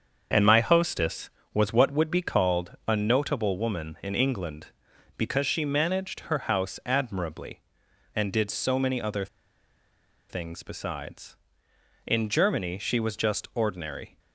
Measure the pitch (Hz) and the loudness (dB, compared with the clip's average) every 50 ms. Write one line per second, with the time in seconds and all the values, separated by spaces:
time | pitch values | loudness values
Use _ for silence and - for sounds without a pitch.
0 | _ _ _ _ _ _ - 101 101 107 110 117 113 - 170 170 170 - - - | _ _ _ _ _ _ 4 6 8 8 6 6 6 6 4 4 4 0 0 0
1 | 87 92 - - - - _ _ _ _ _ 107 107 - - 113 135 131 135 147 | 0 0 -2 -6 -14 -16 _ _ _ _ _ 2 2 4 6 4 4 6 4 0
2 | 160 156 160 180 170 - - 110 92 92 90 87 87 90 - _ _ - 110 107 | 0 2 0 -2 -2 2 2 4 4 4 2 0 -2 -4 -14 _ _ -2 0 0
3 | 104 107 120 139 147 - 147 117 113 101 95 92 110 117 101 85 78 80 82 - | 2 2 2 2 2 0 -2 0 0 0 0 0 0 -2 0 -2 -4 -6 -10 -8
4 | - 98 98 - 131 139 123 101 90 78 76 76 - - _ _ _ _ _ - | -6 -4 0 0 0 0 0 -2 -4 -4 -6 -8 -14 -16 _ _ _ _ _ -20
5 | _ - _ - 113 - - 143 143 - - 165 151 143 143 147 156 175 185 190 | _ -20 _ -4 -4 0 0 -2 0 0 -2 -2 -2 0 0 0 0 0 -2 -4
6 | 190 - - - - - 156 139 - - 107 98 95 - - - _ 123 127 139 | -4 -6 -12 -12 -4 -4 -4 -2 0 0 0 0 0 -2 -6 -10 _ -2 -2 0
7 | 135 110 95 92 87 80 80 82 73 62 - _ _ _ _ _ _ _ _ _ | 0 -2 -4 -4 -4 -4 -6 -8 -10 -12 -12 _ _ _ _ _ _ _ _ _
8 | _ _ _ 110 104 101 92 110 107 98 - - - 131 127 135 135 131 131 127 | _ _ _ -2 -2 0 0 0 0 0 -4 -4 -2 0 0 0 0 0 -2 -2
9 | - 107 95 104 98 - _ _ _ _ _ _ _ _ _ _ _ _ _ _ | -4 -2 -2 -4 -4 -4 _ _ _ _ _ _ _ _ _ _ _ _ _ _
10 | _ _ _ _ _ _ - 90 85 82 82 - - - 85 - - 92 80 73 | _ _ _ _ _ _ -6 -6 -6 -6 -8 -10 -10 -12 -10 -6 -6 -6 -4 -4
11 | 71 - - - - - - _ _ _ _ _ _ _ _ _ _ _ _ _ | -8 -10 -12 -14 -18 -20 -20 _ _ _ _ _ _ _ _ _ _ _ _ _
12 | _ - 117 113 110 107 - 156 180 208 180 117 92 87 90 95 - - - 117 | _ -2 0 0 0 0 2 2 2 2 2 0 -2 -2 -4 -6 -4 -2 0 0
13 | 110 110 101 - - 107 104 - - - _ 123 113 107 92 90 80 78 71 69 | 0 0 -2 0 0 0 0 0 -6 -6 _ 0 0 0 0 -4 -6 -6 -6 -8
14 | - - _ _ _ _ | -12 -14 _ _ _ _